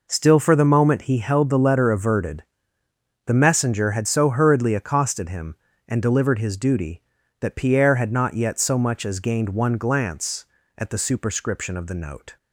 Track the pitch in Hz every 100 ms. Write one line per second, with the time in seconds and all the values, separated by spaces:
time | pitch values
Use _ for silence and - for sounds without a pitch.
0 | _ - 151 156 - 151 147 143 151 135
1 | - 131 101 143 143 135 135 135 123 104
2 | 110 107 85 76 _ _ _ _ _ _
3 | _ _ - 123 147 165 131 104 107 107
4 | 107 151 147 123 156 139 120 104 - 143
5 | 135 - 87 90 80 - _ _ _ 117
6 | 113 127 135 113 110 98 135 123 80 85
7 | _ _ _ _ 113 - 131 131 139 127
8 | 113 123 127 110 113 - - 131 120 113
9 | 107 92 117 113 107 98 120 117 117 139
10 | 110 76 - - - _ _ - 110 110
11 | - 127 107 - - 98 - 90 87 90
12 | 76 65 - - _